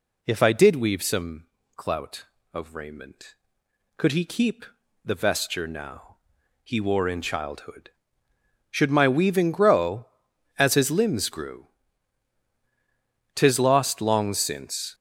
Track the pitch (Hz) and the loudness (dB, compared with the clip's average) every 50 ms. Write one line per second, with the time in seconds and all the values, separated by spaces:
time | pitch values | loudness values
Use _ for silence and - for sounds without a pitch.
0 | _ _ _ _ _ - 113 - 123 110 113 - 190 208 175 135 113 107 98 90 | _ _ _ _ _ -4 0 2 4 2 6 6 6 6 6 4 0 -2 -2 -2
1 | - - - 95 87 85 80 78 80 _ _ _ _ _ _ - - - 80 78 | -2 -4 -4 -4 -4 -6 -12 -14 -18 _ _ _ _ _ _ -10 -6 -6 -6 -6
2 | 69 - - - - _ _ _ _ _ - 85 82 80 80 80 76 76 76 71 | -6 -12 -18 -20 -20 _ _ _ _ _ -12 -12 -12 -10 -14 -14 -14 -14 -16 -18
3 | 65 67 - _ - - _ _ _ _ _ _ _ _ _ _ _ _ _ - | -20 -20 -20 _ -20 -20 _ _ _ _ _ _ _ _ _ _ _ _ _ -2
4 | - 160 131 175 175 - - - 240 233 - _ - - _ _ _ _ _ _ | -2 0 0 -2 -4 -4 -2 -2 -2 -2 -2 _ -18 -20 _ _ _ _ _ _
5 | _ - 104 90 - 101 90 - - - - 90 82 80 80 76 73 69 69 - | _ -8 -6 0 0 0 0 0 -6 -8 -8 -8 -8 -8 -10 -12 -12 -14 -16 -18
6 | - - _ _ _ _ _ _ _ _ _ _ _ - 120 113 101 101 101 98 | -20 -20 _ _ _ _ _ _ _ _ _ _ _ -6 -6 -4 -2 0 0 0
7 | 92 90 90 87 80 - - 82 76 73 73 - - - - 78 _ - _ _ | 0 -2 -4 -6 -6 -6 -6 -6 -6 -8 -10 -12 -16 -18 -20 -20 _ -20 _ _
8 | _ _ _ _ _ _ _ _ _ _ _ _ _ _ - - 156 139 143 147 | _ _ _ _ _ _ _ _ _ _ _ _ _ _ 0 0 0 2 4 4
9 | 143 135 127 151 185 196 180 190 175 170 156 185 202 214 156 90 85 85 95 120 | 4 4 4 4 2 2 2 2 0 0 0 4 4 4 4 4 2 -2 -4 -6
10 | - _ _ _ _ _ _ _ _ _ _ - 139 135 - 147 131 131 151 185 | -12 _ _ _ _ _ _ _ _ _ _ 0 0 4 4 2 2 2 0 0
11 | 233 220 147 101 87 - - 80 71 67 64 60 64 _ _ _ _ _ _ _ | 0 0 0 -2 -4 -6 -8 -10 -10 -10 -12 -16 -20 _ _ _ _ _ _ _
12 | _ _ _ _ _ _ _ _ _ _ _ _ _ _ _ _ _ _ _ _ | _ _ _ _ _ _ _ _ _ _ _ _ _ _ _ _ _ _ _ _
13 | _ _ _ _ _ _ _ - 147 139 123 - 127 127 135 139 127 - - - | _ _ _ _ _ _ _ 2 4 4 4 4 4 4 4 4 2 0 -6 -2
14 | 107 110 110 107 104 101 101 - - - 76 69 67 65 - - - - - _ | 0 2 2 2 2 0 -2 -4 -4 -6 -6 -10 -10 -12 -10 -10 -10 -12 -12 _